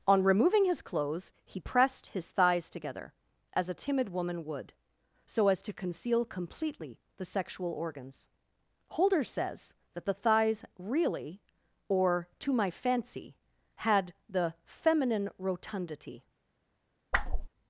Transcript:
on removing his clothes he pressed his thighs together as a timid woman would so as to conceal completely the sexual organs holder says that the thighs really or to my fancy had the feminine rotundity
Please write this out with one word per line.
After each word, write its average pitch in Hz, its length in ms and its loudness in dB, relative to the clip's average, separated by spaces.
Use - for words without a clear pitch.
on 196 160 6
removing 277 420 6
his 359 160 0
clothes 156 500 -4
he - 140 -10
pressed - 500 0
his - 240 -4
thighs 180 400 2
together - 420 -10
as 175 160 0
a 180 60 -2
timid 262 340 -2
woman 175 360 -4
would 143 280 -8
so 208 240 2
as 190 140 2
to 196 100 -8
conceal 233 520 -2
completely 180 760 -8
the 190 80 -8
sexual 180 480 -4
organs 135 560 -8
holder 339 340 2
says - 500 -6
that - 100 -10
the 196 80 0
thighs 220 520 2
really 185 600 -2
or 180 400 2
to 277 140 -2
my 208 180 2
fancy - 640 -4
had 196 380 2
the 175 260 0
feminine 247 720 2
rotundity 180 880 -6